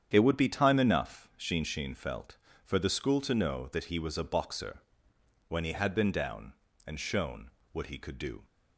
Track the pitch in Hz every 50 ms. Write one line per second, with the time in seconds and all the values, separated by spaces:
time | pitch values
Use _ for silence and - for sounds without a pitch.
0 | _ _ - 104 110 135 131 - 139 113 - - 139 135 139 135 131 117 87 69
1 | - - - - - _ _ - - - 87 82 76 - - - 71 67 65 -
2 | - 69 64 55 - - - _ _ _ - _ _ _ 98 95 85 95 - -
3 | - 139 139 139 139 - 127 113 92 76 67 64 64 65 - 82 - - 87 85
4 | 78 80 78 82 80 - - 85 - - - - - 52 - - _ _ _ _
5 | _ _ _ _ _ _ _ _ _ _ 82 82 82 82 78 82 101 101 90 110
6 | 104 101 85 82 71 64 53 53 55 55 - _ _ _ _ _ _ 64 78 -
7 | - - - 101 85 67 60 53 55 - _ _ _ _ - 80 73 64 67 -
8 | - - 69 65 76 67 57 52 - _ _ _ _ _ _